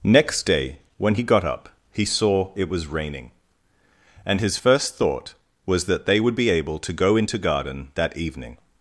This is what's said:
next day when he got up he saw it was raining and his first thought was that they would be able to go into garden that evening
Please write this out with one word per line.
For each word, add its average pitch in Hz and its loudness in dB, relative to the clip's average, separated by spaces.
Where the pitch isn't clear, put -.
next 131 4
day 69 0
when 104 0
he 110 0
got 113 2
up 65 -6
he 104 -2
saw 98 0
it 95 -2
was 85 -4
raining 73 -8
and 98 0
his 101 -2
first - 2
thought 71 -2
was 90 0
that 92 0
they 104 2
would 117 2
be 117 2
able 78 0
to - -8
go 95 2
into 110 0
garden 69 -4
that 82 -2
evening 73 -10